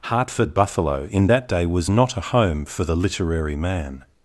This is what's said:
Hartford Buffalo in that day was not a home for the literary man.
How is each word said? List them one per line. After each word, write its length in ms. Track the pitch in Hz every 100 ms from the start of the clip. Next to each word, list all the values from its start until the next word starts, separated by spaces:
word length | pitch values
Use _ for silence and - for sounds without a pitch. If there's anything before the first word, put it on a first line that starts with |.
Hartford 500 | - 117 131 - 95
Buffalo 540 | 87 101 - 78 69 73
in 180 | 98 98
that 220 | 127 127
day 180 | 90 87
was 240 | 87 85
not 300 | 104 123 -
a 40 |
home 440 | - 123 98 76 71
for 180 | -
the 120 | 82 85
literary 600 | 95 - 85 82 78 73
man. 500 | 87 92 71 65 - _